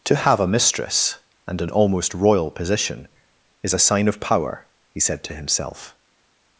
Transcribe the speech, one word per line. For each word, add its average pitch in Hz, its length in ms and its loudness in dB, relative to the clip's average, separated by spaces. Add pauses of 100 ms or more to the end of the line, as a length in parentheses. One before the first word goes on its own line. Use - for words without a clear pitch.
"To 143 100 4
have 135 240 2
a 95 80 2
mistress - 720 0 (260)
and 90 160 -6
an 85 80 -2
almost 98 460 2
royal 92 340 4
position 87 580 -4 (540)
is 95 100 -4
a 90 140 2
sign 104 220 4
of 104 120 0
power," 78 460 -2 (240)
he - 100 -12
said 78 260 -4
to - 100 -12
himself. - 600 -6 (640)